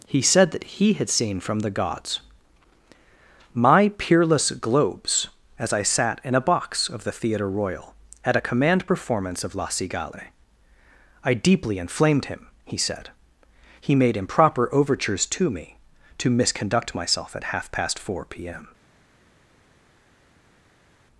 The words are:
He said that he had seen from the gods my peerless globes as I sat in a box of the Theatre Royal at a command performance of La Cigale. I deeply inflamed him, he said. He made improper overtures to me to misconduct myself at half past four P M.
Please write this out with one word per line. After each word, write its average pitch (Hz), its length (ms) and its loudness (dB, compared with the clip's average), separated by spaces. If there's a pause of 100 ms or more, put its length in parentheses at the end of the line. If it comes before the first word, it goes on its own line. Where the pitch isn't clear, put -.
He 139 140 0
said 185 300 4
that - 120 -8
he 208 300 2
had 117 160 -2
seen 104 300 -2
from 107 200 -2
the 104 120 -2
gods - 480 -4 (1300)
my 147 440 6
peerless 165 540 4
globes - 760 0 (320)
as 113 140 -2
I 104 100 0
sat 117 400 0
in 127 120 -2
a 131 60 4
box - 480 -2
of 110 140 -10
the 104 80 -4
Theatre 104 380 -2
Royal 95 440 -6 (300)
at 123 140 0
a 117 40 2
command 156 460 0
performance 101 600 -4
of 95 120 -8
La 90 120 -4
Cigale. - 640 -8 (920)
I 127 100 2
deeply 113 440 2
inflamed 143 480 2
him, - 220 -12 (180)
he - 120 -6
said. - 320 -6 (680)
He - 160 2
made 123 220 4
improper 120 560 2
overtures 135 540 0
to 180 220 0
me 82 280 -10 (400)
to - 120 0
misconduct 120 640 0
myself - 420 -4
at - 100 -8
half - 260 -6
past 87 260 -4
four - 280 -6
P 87 240 -12
M. 82 180 -14 (2500)